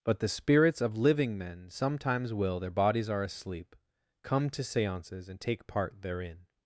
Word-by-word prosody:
But 115 -3 +1
the 110 - 0
spirits 150 - +5
of 115 -2 0
living 145 -3 +4
men 90 -1 -11
sometimes, 130 +1 -1
will 95 -3 -1
their 90 0 -6
bodies 105 +4 +2
are 105 -2 -1
asleep, 90 -2 -8 0.5
come 135 +2 +1
to 135 0 -5
seances 95 -5 -3
and 95 +1 -13
take 115 0 -4
part 100 -1 -4
therein. 90 -2 -8
105 Hz, 170 wpm, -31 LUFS, 90-125 Hz, 0.5 s, spirits